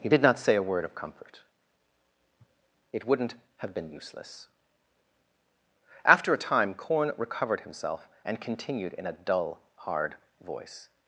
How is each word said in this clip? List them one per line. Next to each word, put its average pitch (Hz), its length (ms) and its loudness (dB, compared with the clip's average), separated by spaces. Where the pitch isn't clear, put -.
He 117 80 -4
did 135 160 6
not 127 160 6
say 113 160 4
a 101 80 4
word 90 220 0
of - 100 -10
comfort. - 460 -14
It 110 120 -6
wouldn't 123 300 0
have 95 180 -10
been 82 160 -6
useless. - 560 -16
After 175 280 6
a 135 60 4
time 107 340 2
Corn 151 440 0
recovered 113 440 -2
himself 78 460 -8
and 220 160 -4
continued 113 540 -6
in 90 120 -8
a 85 60 -4
dull 87 480 -2
hard 76 400 -4
voice. - 440 -12